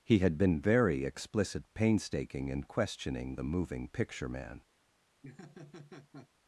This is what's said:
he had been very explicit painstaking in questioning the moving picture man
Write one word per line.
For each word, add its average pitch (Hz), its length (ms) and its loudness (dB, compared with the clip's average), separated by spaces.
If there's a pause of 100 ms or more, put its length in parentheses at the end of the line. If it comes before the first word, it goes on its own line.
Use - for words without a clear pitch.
he 110 160 6
had 90 180 4
been 90 220 4
very 92 460 4
explicit - 680 -4
painstaking 78 760 0
in 67 140 -4
questioning 65 720 -4
the 65 100 -6
moving 71 460 -4
picture - 400 -4
man 64 340 -10 (1800)